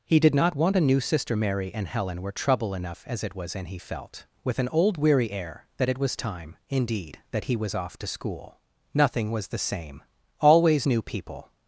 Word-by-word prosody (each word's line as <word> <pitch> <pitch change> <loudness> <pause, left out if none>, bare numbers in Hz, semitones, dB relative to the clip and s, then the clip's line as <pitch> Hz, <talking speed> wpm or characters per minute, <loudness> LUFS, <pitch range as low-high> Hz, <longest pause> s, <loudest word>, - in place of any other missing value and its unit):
He 160 - +6
did 155 -2 +6
not 170 +4 +3
want 165 +7 +2
a 190 - +5
new 135 -3 +5
sister 125 -2 0
Mary 100 -3 -1
and 105 -4 -4
Helen 90 +3 -4
were 100 +1 -5
trouble 115 -2 +1
enough 90 -2 -7
as 120 -3 -4
it 100 -2 -5
was 90 0 -6
and 95 -2 -6
he 95 - -8
felt, 90 - -10 0.2
with - - -2
an 130 -2 +1
old 175 +5 +3
weary 145 -6 +4
air, 90 -6 -8
that 130 - +1
it 130 - 0
was 135 -1 0
time, 85 -8 -7
indeed, 115 - -2
that - - -3
he 125 - 0
was 110 -3 -3
off - - -5
to - - -8
school. - - -7 0.3
Nothing 125 -7 +2
was 110 -4 -3
the - - -4
same. 80 -8 -4 0.4
Always 155 -2 +7
new 120 -5 +2
people. - - -9
115 Hz, 215 wpm, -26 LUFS, 95-140 Hz, 0.4 s, Always